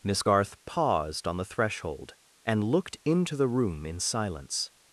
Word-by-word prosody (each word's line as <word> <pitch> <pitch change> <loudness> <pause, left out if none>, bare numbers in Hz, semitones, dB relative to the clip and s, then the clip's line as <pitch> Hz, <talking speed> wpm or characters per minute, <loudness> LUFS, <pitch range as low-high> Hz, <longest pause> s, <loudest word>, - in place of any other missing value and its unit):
Miss 100 0 +1
Garth 100 0 +4
paused 75 +1 0
on 85 +1 -2
the 90 - -2
threshold, 110 +1 -3 0.3
and 110 -2 +2
looked 165 - 0
into 170 +1 +2
the 140 -2 +3
room 105 -12 0
in 80 +3 -8
silence. 90 - -1
105 Hz, 160 wpm, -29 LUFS, 90-120 Hz, 0.3 s, Garth